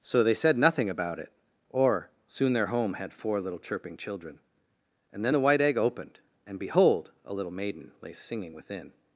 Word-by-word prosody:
So 120 - +3
they 115 0 +4
said 155 +4 +3
nothing 140 -5 +4
about 85 -3 -4
it, - - -12 0.4
or 130 - +2 0.2
soon 135 -1 0
their 110 -4 +1
home 120 -5 -1
had 95 0 -9
four 105 -2 -3
little 95 -3 -6
chirping - - -8
children; 95 -6 -10 0.7
and 105 - -7
then 125 +5 +3
the 150 - +4
white 145 +1 +5
egg 145 0 +4
opened, 120 0 -2 0.3
and, 100 -1 -10
behold, - - +4
a - - -10
little 100 -3 -5
maiden 100 +3 -7
lay - - -13
singing 95 -8 -9
within. 80 - -12
105 Hz, 190 wpm, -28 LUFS, 95-130 Hz, 0.7 s, white